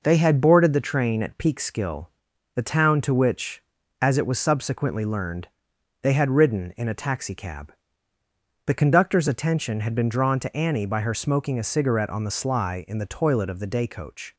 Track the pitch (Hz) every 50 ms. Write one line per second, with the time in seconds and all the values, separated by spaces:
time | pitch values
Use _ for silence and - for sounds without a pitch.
0 | _ 151 165 160 170 160 151 135 131 156 170 175 170 160 143 147 - - - 139
1 | 123 117 113 110 107 - - - - 160 143 - - - - 117 101 87 78 76
2 | 80 - _ _ _ _ _ _ _ _ _ 127 113 - - 156 156 156 151 147
3 | 123 - 131 127 131 123 101 - - - - - _ _ _ _ _ _ _ _
4 | 127 139 131 139 101 123 127 - - 160 151 135 - - 135 - 147 135 76 110
5 | 107 107 107 104 92 87 85 87 87 _ _ _ _ _ _ _ _ _ _ _
6 | - 139 131 147 147 135 131 147 156 139 110 98 90 87 - - 120 113 107 -
7 | - 143 131 - - - 95 - - 90 76 71 71 - _ _ _ _ _ _
8 | _ _ _ _ _ _ _ _ _ _ _ _ _ - 143 - 151 147 135 170
9 | 190 - - 180 147 147 127 - - 165 165 156 - - 110 107 107 117 113 120
10 | 117 117 107 127 131 135 135 127 - - - 143 165 165 151 113 101 98 110 107
11 | 104 117 110 - - 147 143 143 - - 131 120 110 - - 156 143 131 117 110
12 | 107 - - 107 107 104 - - - 131 131 120 101 90 90 92 82 - 107 110
13 | 104 - - - 165 156 135 113 98 92 92 90 104 98 107 120 120 113 - -
14 | 80 67 _ - - - _